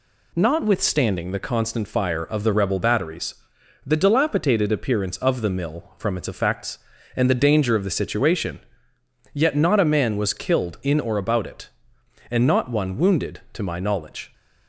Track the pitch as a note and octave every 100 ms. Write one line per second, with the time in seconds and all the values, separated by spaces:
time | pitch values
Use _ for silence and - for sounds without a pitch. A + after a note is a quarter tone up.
0 | _ _ _ - G#3+ D#4 G#3+ F#3+ - -
1 | A#2 F2+ F2 G2 - A#2 A2 A#2 G#2 A2+
2 | F#2 E2 E2 G#2+ G#2+ G2+ G2 F#2+ A2+ A#2
3 | E2 E2 - - _ _ _ _ C3 D#3
4 | G3 A#3 D4+ G3 C#3+ A2+ G#2 G#2+ - A2+
5 | F#2+ - C3 B2+ G#2+ F#2 E2 E2 - _
6 | G#2 F#2 F#2 - G#2+ - - - _ -
7 | - - B2+ B2+ C#3+ D3+ B2 A2 G2 -
8 | G2 G#2+ D3 F3 F2+ C#2+ - _ _ _
9 | _ _ _ C#3+ D#3 D3 E3 G3+ D#3+ D3+
10 | A#2+ G#2 G#2 - - E3 F2 - C#3 D3
11 | A2+ G#2+ F#2+ A#2 F2+ - - _ _ _
12 | _ _ - A#2+ B2+ G3 - A2+ F#2+ F#2+
13 | F#3 E3+ E2 F2 - - G2 E2+ G2 G2
14 | D2+ - - _ _ _